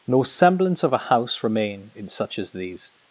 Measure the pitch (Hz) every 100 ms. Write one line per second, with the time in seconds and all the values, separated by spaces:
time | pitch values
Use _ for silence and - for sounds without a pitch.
0 | - 131 127 - 180 185 185 175 156 123
1 | - 123 120 - 113 110 107 98 104 110
2 | 95 - 107 - 95 92 92 87 - _
3 | _